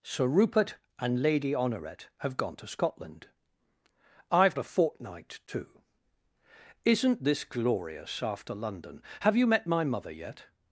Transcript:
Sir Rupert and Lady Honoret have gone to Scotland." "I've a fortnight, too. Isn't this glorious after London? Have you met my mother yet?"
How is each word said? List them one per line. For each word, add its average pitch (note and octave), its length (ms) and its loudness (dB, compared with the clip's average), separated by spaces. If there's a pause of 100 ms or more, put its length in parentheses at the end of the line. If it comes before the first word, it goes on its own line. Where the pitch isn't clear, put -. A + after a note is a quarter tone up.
Sir - 220 -2
Rupert G#3 520 2 (200)
and B2 240 0
Lady C#3+ 300 2
Honoret A2+ 560 -4 (100)
have C3+ 180 -6
gone G2 200 -4
to - 100 -18
Scotland." - 640 -6 (1000)
"I've F#3 260 6
a C3 60 -4
fortnight, - 840 -2
too. - 340 -10 (1040)
Isn't A#3+ 400 4
this C#3+ 220 0
glorious F2+ 760 -2
after A2 320 -4
London? G#2 480 -8 (200)
Have G#3 120 4
you B3 120 4
met A3 200 2
my E3 200 2
mother G#2 260 -4
yet?" D#2+ 360 -12 (240)